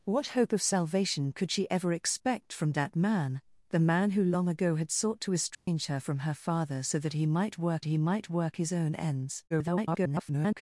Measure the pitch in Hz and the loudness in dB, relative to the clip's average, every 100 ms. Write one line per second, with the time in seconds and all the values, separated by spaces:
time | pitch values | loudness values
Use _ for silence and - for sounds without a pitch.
0 | - 240 - 254 233 202 - 190 165 190 | 0 -2 0 2 2 2 2 2 2 0
1 | 190 - 139 - 180 - 190 185 175 170 | 0 0 -2 -2 -2 0 0 0 0 0
2 | - - 262 233 _ - 156 147 139 160 | -2 -2 -2 -2 _ -2 0 2 0 2
3 | 202 214 135 131 _ - _ 165 165 170 | 2 2 0 -4 _ -20 _ 2 4 4
4 | 208 196 180 180 175 165 180 160 165 - | 4 2 2 2 0 2 0 2 0 0
5 | 220 220 - 175 - - - 160 - 139 | -2 -2 -2 -2 -2 -6 -4 -2 -2 -4
6 | - 139 156 143 - 165 151 135 135 156 | -2 -2 -2 -4 -2 -2 -2 -4 -2 -2
7 | 151 151 156 156 208 - 170 160 151 156 | -2 0 2 2 0 -2 -2 -2 0 0
8 | 160 208 - 170 165 - 165 180 156 - | 2 0 -2 -2 -2 -2 -2 0 0 -2
9 | 160 135 131 - _ 160 151 180 214 175 | -2 -4 -6 -10 _ -2 0 0 0 0
10 | 175 151 - 143 170 214 _ | 0 -2 -2 0 0 -2 _